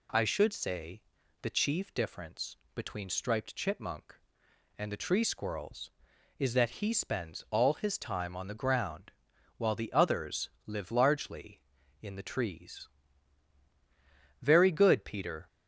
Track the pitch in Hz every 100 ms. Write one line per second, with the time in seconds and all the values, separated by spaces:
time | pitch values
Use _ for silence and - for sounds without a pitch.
0 | _ 113 110 - 214 - 98 90 80 98
1 | _ _ _ _ 113 - - 160 196 -
2 | 110 - 82 - - - _ - - 107
3 | 95 - - 110 - - - 208 98 80
4 | _ - _ _ _ _ _ - 107 101
5 | - 196 233 - 95 80 76 - - _
6 | _ _ _ _ 135 123 120 - 214 233
7 | - 101 82 - - 107 127 151 208 -
8 | - 95 87 90 95 107 131 131 92 78
9 | - _ _ _ _ _ 110 107 117 135
10 | 175 98 78 - - _ - 104 92 117
11 | 135 147 - 80 87 101 _ _ _ _
12 | 107 98 - - 113 80 87 - - _
13 | _ _ _ _ _ _ _ _ _ _
14 | _ - _ _ 127 160 185 160 196 131
15 | - 101 90 80 - _